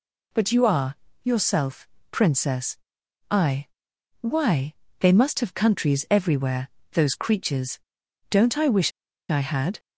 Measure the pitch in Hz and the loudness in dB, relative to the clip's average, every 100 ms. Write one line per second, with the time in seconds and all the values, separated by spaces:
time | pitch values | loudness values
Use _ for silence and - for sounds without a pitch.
0 | _ _ _ - 202 240 240 156 135 - | _ _ _ -4 0 2 2 2 -2 -8
1 | - _ 247 233 - 175 135 - - - | -20 _ -2 -2 0 0 -2 -6 -20 -20
2 | _ - 196 135 147 127 - - _ _ | _ 0 2 2 -2 -4 -6 -12 _ _
3 | _ _ _ 208 156 135 - _ _ _ | _ _ _ 0 0 -2 -8 _ _ _
4 | _ _ 233 311 277 147 139 _ - _ | _ _ -4 -2 0 0 -4 _ -20 _
5 | 180 190 277 - 214 - 220 202 147 139 | 4 4 2 -2 -6 0 0 0 0 -2
6 | - 202 180 139 131 127 131 - - - | 0 0 2 0 -2 -4 -8 -16 -6 -2
7 | 147 - - 214 - 139 131 - _ _ | 0 -2 -2 -2 -2 -4 -6 -12 _ _
8 | _ _ _ 190 233 294 302 202 - _ | _ _ _ 2 2 2 0 2 0 _
9 | _ _ - 147 135 143 143 208 _ | _ _ -4 -2 -2 -2 -2 -6 _